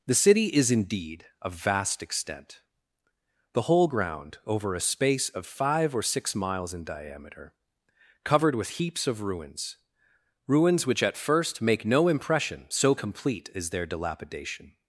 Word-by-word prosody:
"The 125 Hz, -, +2 dB
city 205 Hz, -, +7 dB
is 140 Hz, -8 st, +4 dB
indeed 95 Hz, -8 st, -2 dB
of 90 Hz, -, -7 dB
vast 100 Hz, +3 st, 0 dB
extent... -, -, -6 dB, 0.9 s
the -, -, 0 dB
whole 175 Hz, +2 st, +5 dB
ground, 85 Hz, -, -5 dB
over 105 Hz, -2 st, -3 dB
a 90 Hz, -, -5 dB
space 135 Hz, +7 st, +2 dB
of 95 Hz, -, -10 dB
five 145 Hz, -, 0 dB
or -, -, 0 dB
six 135 Hz, -, 0 dB
miles 95 Hz, -3 st, -4 dB
in 85 Hz, -2 st, -10 dB
diameter, 75 Hz, -2 st, -14 dB, 0.7 s
covered 150 Hz, 0 st, +4 dB
with 105 Hz, -, -5 dB
heaps 170 Hz, -3 st, -2 dB
of 115 Hz, -5 st, -2 dB
ruins 80 Hz, -7 st, -7 dB, 0.7 s
ruins 165 Hz, +5 st, +4 dB
which 125 Hz, -2 st, +1 dB
at -, -, +1 dB
first 160 Hz, -2 st, 0 dB
make 115 Hz, 0 st, +2 dB
no 140 Hz, +10 st, +5 dB
impression, 160 Hz, -1 st, -1 dB
so 135 Hz, 0 st, +4 dB
complete 115 Hz, +2 st, -5 dB
is 85 Hz, -3 st, -5 dB
their 90 Hz, -2 st, -4 dB
dilapidation." -, -, -8 dB
110 Hz, 150 wpm, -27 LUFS, 90-150 Hz, 0.9 s, city